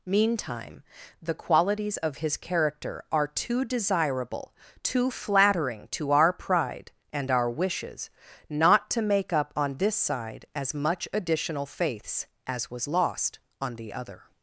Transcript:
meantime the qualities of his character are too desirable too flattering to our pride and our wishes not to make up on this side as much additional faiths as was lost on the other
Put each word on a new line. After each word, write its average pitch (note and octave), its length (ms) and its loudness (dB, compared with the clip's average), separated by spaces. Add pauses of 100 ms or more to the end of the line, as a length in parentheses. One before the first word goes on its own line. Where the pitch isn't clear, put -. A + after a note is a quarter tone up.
meantime G3+ 760 -2 (380)
the D#3+ 120 -4
qualities G3 640 2
of D#3 200 -4
his D#3 200 -2
character D3+ 720 -2
are D3+ 160 2
too - 360 -2
desirable E3+ 920 -2 (280)
too B3+ 300 0
flattering F#3+ 840 2
to C#3+ 200 -2
our D3+ 200 6
pride - 600 -2 (200)
and C#3 180 -4
our B2 200 2
wishes B2 600 -6 (400)
not D#3+ 400 4
to A#3 120 0
make G3+ 320 0
up D3 220 2
on C#3 220 0
this G#3 180 0
side A#2 500 -4 (100)
as C#3 180 -4
much D3+ 380 0
additional D#3 540 0
faiths - 600 -4 (200)
as B2 240 -6
was B2 160 -6
lost D3 520 -2 (200)
on B2 160 -4
the A2 160 -10
other G#2+ 320 -10 (200)